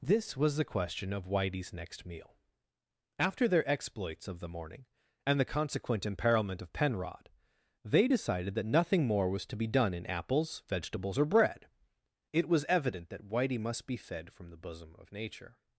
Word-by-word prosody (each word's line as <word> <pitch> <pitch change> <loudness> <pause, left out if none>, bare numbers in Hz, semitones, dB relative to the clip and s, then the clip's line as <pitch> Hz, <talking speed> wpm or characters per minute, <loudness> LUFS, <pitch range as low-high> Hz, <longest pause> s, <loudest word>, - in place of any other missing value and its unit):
This 210 - +2
was 150 +2 +2
the 155 - +2
question 95 +1 -3
of 100 -2 -6
Whitey's 95 -1 -1
next 85 +1 -11
meal. 85 -2 -13 0.9
After 215 +6 +3
their 170 -9 +4
exploits 105 - -3
of 90 -3 -7
the 85 - -8
morning, 85 +8 -11 0.4
and 140 0 +4
the 135 - +1
consequent 135 -8 -1
imperilment 105 -1 +2
of 85 -3 -12
Penrod, 125 -11 -2 0.6
they 205 - +6
decided 100 - 0
that - - -1
nothing 165 - +4
more 100 -5 +2
was 100 +1 -3
to - - -7
be 115 0 -1
done 110 -5 +3
in 85 0 -7
apples, 130 - -1
vegetables 95 - -4
or 145 - +5
bread; 220 +7 +4 0.6
it 165 +2 +2
was 165 -4 +4
evident 125 - +1
that 105 - -12
Whitey 125 +3 0
must 115 +1 -4
be 125 -2 -4
fed 85 -4 -10
from 90 - -17
the 85 -1 -18
bosom 80 -2 -12
of - - -23
nature. 105 +2 -10
110 Hz, 180 wpm, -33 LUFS, 90-145 Hz, 0.9 s, they